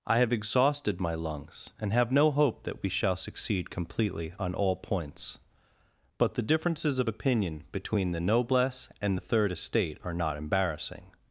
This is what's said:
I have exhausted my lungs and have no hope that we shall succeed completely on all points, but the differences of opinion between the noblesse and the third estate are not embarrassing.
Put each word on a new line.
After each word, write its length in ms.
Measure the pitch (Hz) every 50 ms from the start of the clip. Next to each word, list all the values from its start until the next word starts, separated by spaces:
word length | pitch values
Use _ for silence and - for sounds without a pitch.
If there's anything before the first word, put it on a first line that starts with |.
| _
I 120 | - 113
have 160 | 120 123 110 120
exhausted 640 | 110 104 - - 127 131 143 143 - - 110 92 90
my 140 | 92 85 82
lungs 560 | 80 80 80 78 73 71 - - - - - _ -
and 140 | 110 101 104
have 180 | 120 123 113
no 200 | 127 139 151 156
hope 320 | 135 147 151 127 - - -
that 180 | - - -
we 80 | - 95
shall 260 | - - - 98 92
succeed 540 | - - - - - - - 104 92 85 -
completely 640 | - 95 85 - - - 110 98 87 87 82 80 87 -
on 160 | 95 90 90
all 200 | - 101 95 92
points, 640 | - - - 104 90 80 73 - - - - - - _ _ _ _ _ _ _ _ _ _ _ _ _ _ _
but 160 | _ 120 113 -
the 80 | -
differences 560 | 110 110 156 156 - 175 165 - - 151 135
of 120 | 127 123
opinion 580 | 113 107 - - 135 127 113 101 85 78 78 - -
between 400 | - 95 - - 107 101 95 90
the 100 | 87 82
noblesse 680 | 85 92 110 120 123 117 131 127 127 131 - - - - - -
and 160 | - 101 95
the 60 | 90
third 300 | - - 120 110 107 95
estate 480 | 90 - - - - 117 95 80 76 - -
are 80 | 90
not 240 | 85 85 85 80 73
embarrassing. 760 | 73 76 76 101 95 95 87 78 76 - - - - 92 - - _ _ _